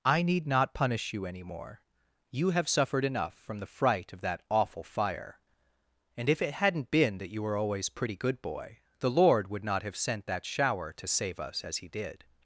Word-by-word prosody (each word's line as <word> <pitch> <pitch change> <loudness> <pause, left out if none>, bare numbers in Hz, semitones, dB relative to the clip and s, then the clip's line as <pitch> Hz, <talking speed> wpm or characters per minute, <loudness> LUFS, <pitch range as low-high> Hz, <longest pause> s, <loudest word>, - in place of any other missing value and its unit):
I 140 +6 +5
need 175 -2 +1
not 130 -1 +3
punish 120 -5 0
you 100 -3 -4
any 90 0 -10
more; 90 -1 -12 0.5
you 165 +9 +1
have 175 -2 +1
suffered 140 -2 +3
enough 130 -3 -2
from 110 -2 -10
the 100 - -8
fright 115 -11 +1
of 90 - -15
that - - -3
awful - - +1
fire. - - -4 0.8
And 120 - -5
if 150 +1 +4
it 145 - -1
hadn't 170 - +2
been 145 -12 +4
that 95 -3 -8
you 110 0 -6
were 105 -1 -1
always 105 -2 -1
pretty 120 -5 -4
good 130 +4 -2
boy 110 - -8 0.2
the 130 - +1
Lord 125 - +6
would 105 0 -6
not 100 -2 -1
have 105 -3 -7
sent 110 -2 -2
that - - -4
shower - - 0
to - - -13
save - - +1
us - - -5
as - - -3
He - - -11
did." - - -8
120 Hz, 210 wpm, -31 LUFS, 105-140 Hz, 0.8 s, Lord